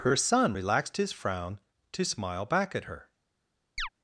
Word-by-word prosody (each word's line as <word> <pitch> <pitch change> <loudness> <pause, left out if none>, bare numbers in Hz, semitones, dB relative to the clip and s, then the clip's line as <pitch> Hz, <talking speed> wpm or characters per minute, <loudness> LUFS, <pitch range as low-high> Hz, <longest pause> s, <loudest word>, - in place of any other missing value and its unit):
Her 130 +2 +4
son 235 - +5
relaxed 95 - 0
his 200 -1 0
frown 95 - -5 0.3
to 185 - -2
smile 100 - -2
back 190 - +1
at - - -3
her. - - -13
130 Hz, 150 wpm, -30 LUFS, -, 0.3 s, son